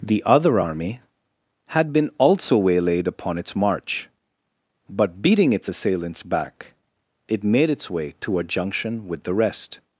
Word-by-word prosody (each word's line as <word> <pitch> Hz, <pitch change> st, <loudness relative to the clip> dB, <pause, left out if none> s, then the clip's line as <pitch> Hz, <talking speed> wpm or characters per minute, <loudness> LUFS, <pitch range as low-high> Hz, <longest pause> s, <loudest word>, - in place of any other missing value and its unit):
The 110 Hz, -1 st, 0 dB
other 150 Hz, +3 st, +5 dB
army 85 Hz, +9 st, -3 dB, 0.7 s
had 160 Hz, -2 st, +1 dB
been 150 Hz, 0 st, +2 dB
also 190 Hz, +3 st, +4 dB
waylaid 90 Hz, -3 st, +2 dB
upon 85 Hz, -2 st, -4 dB
its 85 Hz, -, -8 dB
march, 100 Hz, -2 st, -1 dB, 0.8 s
but 90 Hz, +3 st, -2 dB
beating 205 Hz, +1 st, +5 dB
its -, -, -2 dB
assailants 85 Hz, -3 st, -3 dB
back, -, -, -6 dB, 0.5 s
it 110 Hz, -1 st, -2 dB
made 125 Hz, +10 st, +4 dB
its 150 Hz, -, -3 dB
way 80 Hz, -5 st, -6 dB
to -, -, -2 dB
a -, -, -2 dB
junction 105 Hz, +3 st, -4 dB
with 85 Hz, -1 st, -8 dB
the 90 Hz, -, -3 dB
rest. 110 Hz, +1 st, -1 dB
100 Hz, 150 wpm, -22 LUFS, 90-135 Hz, 0.8 s, other